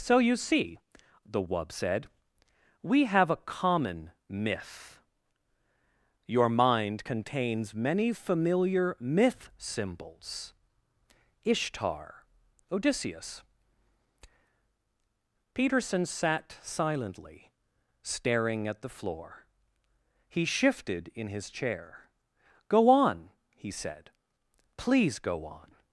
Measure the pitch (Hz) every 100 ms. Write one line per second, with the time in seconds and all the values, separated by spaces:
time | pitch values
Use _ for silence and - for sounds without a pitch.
0 | - 247 240 247 - 311 85 85 _ -
1 | _ _ - 110 90 90 78 - 95 98
2 | - _ _ _ _ _ _ _ 170 277
3 | 262 196 170 160 - - 185 175 113 82
4 | 80 _ _ 98 107 95 - - - -
5 | _ _ _ _ _ _ _ _ _ _
6 | _ _ - 117 117 117 127 117 104 104
7 | - 113 104 143 123 110 104 107 123 185
8 | 233 220 - 170 165 180 185 185 180 -
9 | 120 165 247 - - - - - 98 85
10 | 82 82 - - - _ _ _ _ _
11 | _ _ _ _ - 233 - - 98 76
12 | 76 - _ _ _ _ _ 190 285 -
13 | - 82 - - _ _ _ _ _ _
14 | _ _ - _ _ _ _ _ _ _
15 | _ _ _ _ _ - 262 254 - 185
16 | 175 - 165 156 - - - - 156 151
17 | 107 90 78 78 _ _ _ _ _ _
18 | - - 127 117 113 110 107 104 127 -
19 | 101 80 82 - _ _ _ _ _ _
20 | _ _ _ 170 165 - 269 247 - 87
21 | 85 - 107 101 - - 127 90 85 -
22 | _ _ _ _ _ _ _ 214 226 269
23 | 254 85 87 _ _ _ 104 - 87 76
24 | - _ _ _ _ _ _ - - 262
25 | 180 - 101 87 78 78 - _ _